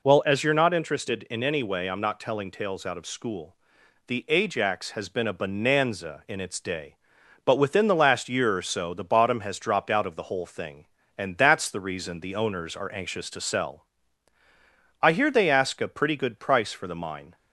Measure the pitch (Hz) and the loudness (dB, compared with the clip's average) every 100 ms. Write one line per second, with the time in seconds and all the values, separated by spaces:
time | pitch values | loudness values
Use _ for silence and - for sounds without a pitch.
0 | 135 143 151 139 151 151 170 170 151 143 | 8 6 6 2 2 4 4 2 -2 -6
1 | - 113 123 117 131 151 110 92 92 95 | -4 -6 -4 -4 -2 -2 -2 -4 -2 -2
2 | 107 - - 107 95 - 104 92 95 87 | -4 -4 -6 -6 -8 -8 -8 -6 -8 -10
3 | 80 - 120 101 80 _ _ _ _ _ | -10 -10 -8 -8 -12 _ _ _ _ _
4 | _ 123 - 160 208 123 101 90 - - | _ -8 0 0 2 -2 -2 -2 -8 -8
5 | 98 123 113 92 98 101 120 139 131 95 | -6 -2 -2 -2 -4 0 2 2 2 -4
6 | 82 73 - 98 92 - 101 82 71 _ | -10 -14 -12 -10 -8 -8 -6 -8 -8 _
7 | _ _ _ _ - 131 143 196 220 175 | _ _ _ _ 2 4 4 4 4 4
8 | 143 123 - 127 120 92 - 101 87 90 | 4 4 0 0 2 0 -2 -4 -4 -6
9 | 87 113 120 120 101 95 - 101 - 107 | 2 4 4 2 -4 -6 0 0 2 0
10 | 95 82 - 95 85 - 82 71 - _ | 0 -8 -6 -6 -6 -8 -10 -12 -20 _
11 | _ - 98 87 139 156 - 104 95 92 | _ -8 -8 4 6 6 0 -6 -6 -6
12 | 90 87 92 98 110 92 80 - 95 104 | -8 -10 -8 -4 -2 -4 -8 -10 -8 -8
13 | 87 90 - 95 - 104 78 67 _ _ | -8 -8 -10 -8 -2 -2 -2 -8 _ _
14 | _ _ _ _ _ _ _ _ _ _ | _ _ _ _ _ _ _ _ _ _
15 | 156 170 294 254 175 135 131 - 104 - | 4 4 2 4 4 4 2 -2 -6 -2
16 | 151 143 127 113 - 131 104 - 92 85 | -2 0 -4 -4 2 2 2 -8 -10 -8
17 | 82 73 85 85 _ | -8 -10 -14 _ _